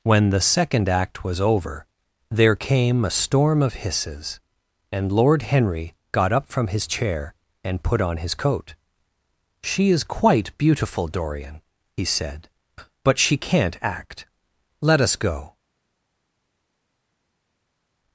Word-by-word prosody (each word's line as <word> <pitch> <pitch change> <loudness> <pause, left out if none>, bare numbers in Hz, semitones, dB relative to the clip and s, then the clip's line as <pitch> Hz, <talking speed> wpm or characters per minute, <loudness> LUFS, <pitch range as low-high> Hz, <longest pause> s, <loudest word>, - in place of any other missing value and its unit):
When 105 -3 +4
the 100 -1 +1
second 130 - +3
act 90 +1 -2
was 90 -2 -4
over, 100 -7 -1 0.5
there 110 -1 +5
came 125 0 +1
a 90 - -3
storm 140 - +3
of 130 -6 -2
hisses, 75 +1 -4 0.5
and 95 -1 -4
Lord 130 +8 +4
Henry 100 -10 -1 0.2
got 95 -1 +1
up 135 +1 -1
from 125 -4 -2
his 110 -1 -2
chair 80 +1 -4 0.3
and 95 -1 -6
put 120 -2 0
on 85 -2 -2
his 85 0 -3
coat. - - -3 0.9
"She 195 0 +1
is 165 -6 +2
quite 225 -4 +1
beautiful, 130 - 0
Dorian," 75 -2 -8 0.3
he - - -4
said, 75 +3 -2 0.5
"but - - +3
she - - +4
can't - - 0
act. - - -8 0.6
Let 155 -1 +4
us 120 - +5
go." - - -5
105 Hz, 130 wpm, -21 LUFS, 85-130 Hz, 0.9 s, there